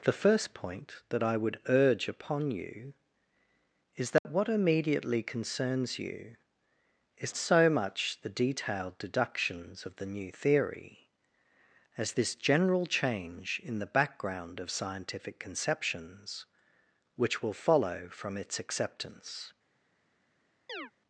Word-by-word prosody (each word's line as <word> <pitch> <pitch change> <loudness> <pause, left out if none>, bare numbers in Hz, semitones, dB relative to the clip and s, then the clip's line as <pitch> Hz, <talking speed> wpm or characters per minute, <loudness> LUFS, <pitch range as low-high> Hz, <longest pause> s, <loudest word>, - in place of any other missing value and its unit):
The - - +5
first 215 +2 +4
point 95 +8 -10
that 120 - -1
I 115 0 +2
would 110 0 -2
urge 130 -5 +6
upon 145 +7 -3
you 120 +3 -8 1.0
is 125 -1 -3
that 155 - +3
what 200 +7 +2
immediately 160 - +3
concerns 125 +3 -2
you - - -9 0.8
is - - -5
so 165 -1 +7
much 100 -10 0
the - - -6
detailed 100 -6 -2
deductions 90 +1 -2
of 95 0 -11
the 100 - -8
new 100 -2 -8
theory 145 +6 +1 0.9
as - - -2
this - - +1
general 180 +5 +4
change 95 - -1
in 115 -4 -5
the 100 - -4
background 95 - -1
of 90 -2 -6
scientific 95 -2 -6
conceptions 90 +4 -3 0.7
which - - +1
will - - -2
follow 90 0 +2
from 100 -1 -8
its 100 - -4
acceptance. - - -6
115 Hz, 115 wpm, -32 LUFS, 95-145 Hz, 1.0 s, so